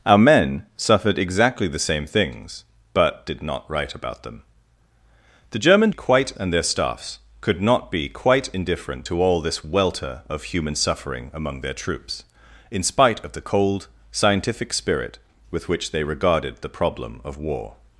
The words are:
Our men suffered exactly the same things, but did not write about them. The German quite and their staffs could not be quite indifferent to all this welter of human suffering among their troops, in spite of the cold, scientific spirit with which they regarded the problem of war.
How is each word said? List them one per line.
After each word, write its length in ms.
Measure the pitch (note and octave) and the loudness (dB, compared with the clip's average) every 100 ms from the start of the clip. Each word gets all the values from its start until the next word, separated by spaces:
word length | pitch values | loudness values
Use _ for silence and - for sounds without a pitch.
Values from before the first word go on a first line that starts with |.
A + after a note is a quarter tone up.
Our 120 | G#2+ G2+ | 6 8
men 460 | B2 D3 D2 C#2 - - | 8 6 4 -4 -10 -6
suffered 420 | - G#2+ G#2+ F#2+ | 2 4 4 0
exactly 480 | F#2 F#2 A#2+ - F#2+ | -2 2 2 2 -4
the 120 | D2 | -2
same 280 | - D2+ D2 | -2 -2 0
things, 560 | G#2+ D#2+ A1+ G1+ - _ _ _ | -2 -2 -4 -16 -18 _ _ _
but 300 | F#2+ D#2+ - - | 2 2 0 -10
did 160 | D2 | -8
not 260 | D#2 C2+ - | -6 -6 -4
write 240 | D2+ C#2+ | -6 -6
about 300 | - B1 A1+ | -8 -10 -10
them. 180 | B1 A1+ _ _ _ _ _ _ _ _ _ _ _ | -14 -16 _ _ _ _ _ _ _ _ _ _ _
The 80 | A2+ | 2
German 320 | C#3 G3+ A3 | 6 8 6
quite 400 | - - C3 C3+ | 0 4 4 4
and 160 | - F#2 | -4 0
their 120 | E2+ | 0
staffs 560 | E2 - C#2 A#1 - - _ - | 0 0 -2 -2 -12 -16 _ -6
could 200 | - F2 | -2 0
not 300 | G#2 B2 - | 2 2 0
be 180 | F2 C#2+ | -4 -4
quite 400 | - B2+ C3 C3 | -2 2 2 0
indifferent 500 | F#2+ F2 E2+ - C2 | -6 -2 -4 -4 -10
to 160 | - F2 | -6 0
all 200 | F#2 E2+ | 2 2
this 240 | D#2+ - | -2 -6
welter 560 | D#2 F#2+ F#2 - C2+ B1+ - | -2 0 0 -2 -10 -10 -8
of 160 | D2+ | -8
human 320 | - F2+ D2+ D2 | -4 -4 -4 -2
suffering 540 | - E2 C#2+ B1+ A#1+ | -2 -2 -6 -10 -10
among 280 | D#2+ D2+ C#2 | -8 -8 -8
their 120 | C2+ | -10
troops, 500 | C2+ - D2 - - - _ - - _ | -8 -8 -8 -8 -14 -14 _ -20 -20 _
in 140 | G2+ | -4
spite 400 | F2+ - B2+ G#2+ | -2 4 2 2
of 80 | D#2+ | -8
the 80 | - | -12
cold, 480 | - G2+ G2 G2 - _ _ | -2 2 2 0 -6 _ _
scientific 600 | - G#2 G2 A#2+ A2+ A#2+ | 0 2 2 -2 -6 -6
spirit 460 | - - D2 A#1+ - _ _ _ | -4 -2 -2 -4 -14 _ _ _
with 160 | E2 - | -8 -4
which 240 | E2+ - | -4 -2
they 140 | D#2+ | -4
regarded 560 | D2+ C#2+ F#2 D#2+ C#2+ A#1+ | -4 -2 0 0 -2 -10
the 80 | - | -14
problem 520 | - E2+ C#2+ A#1 A#1 | -2 -2 -2 -12 -12
of 120 | C#2+ C#2 | -14 -8
war. 440 | D#2 C2 G#1 - _ | -6 -6 -8 -16 _